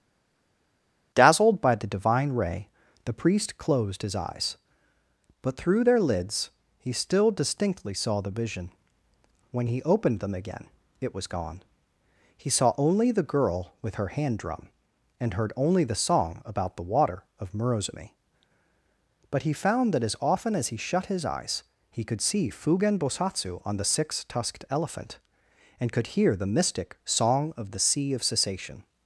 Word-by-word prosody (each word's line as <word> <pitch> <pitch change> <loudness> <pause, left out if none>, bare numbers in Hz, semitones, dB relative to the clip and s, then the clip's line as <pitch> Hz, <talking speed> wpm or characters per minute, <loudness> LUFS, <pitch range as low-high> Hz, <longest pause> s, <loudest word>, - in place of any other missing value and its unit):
Dazzled 195 +6 +8
by 130 -4 +5
the 110 0 -7
divine 110 +8 +1
ray, 100 -4 -3 0.3
the 120 - -4
priest 205 - +1
closed 115 - -1
his 105 -2 -4
eyes: - - -3 0.9
but 130 0 -4
through 200 +8 +2
their 245 -1 +6
lids 105 - 0 0.3
he 125 - -6
still 200 - +3
distinctly 180 - -2
saw 105 +1 -1
the 100 - -6
vision. 95 -4 -6 0.8
When 125 -1 -2
he 125 +2 -2
opened 160 - +2
them 100 -1 -4
again, 90 0 -10 0.3
it - - -4
was - - -6
gone: 85 +1 -8 0.7
he - - -9
saw - - +5
only 195 +12 +4
the 195 - -1
girl 90 - 0
with 110 -4 -7
her 100 -2 -3
hand 135 -1 -2
drum, - - -9 0.5
and 120 -2 -2
heard 110 -2 -2
only 165 +7 +3
the 115 -7 -1
song 80 +1 +1
about 95 -4 -5
the 85 +2 -9
water 90 -2 +2
of 100 -4 -10
Murozumi. 110 -2 -3 1.2
But 140 -2 -1
he 155 - 0
found 215 - +1
that 120 - +1
as 110 - -1
often 200 +3 +1
as 145 -10 0
he 115 - -8
shut 180 - -2
his 190 -3 -3
eyes - - -3 0.3
he 115 -2 -7
could 110 -3 -5
see 205 -4 +2
Fugen 200 +6 +1
Bosatsu 140 - -3
on 105 0 -3
the 100 - -5
six 155 +9 +1
tusked 120 -5 -5
elephant, - - -5 0.6
and 120 -2 -3
could 120 - -3
hear 205 0 +4
the 100 0 -3
mystic - - 0
Song 135 +7 +2
of 100 -4 -9
the 95 - -9
Sea 140 +6 +3
of 120 - -4
Cessation. 100 -4 0
120 Hz, 165 wpm, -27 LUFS, -, 1.2 s, Dazzled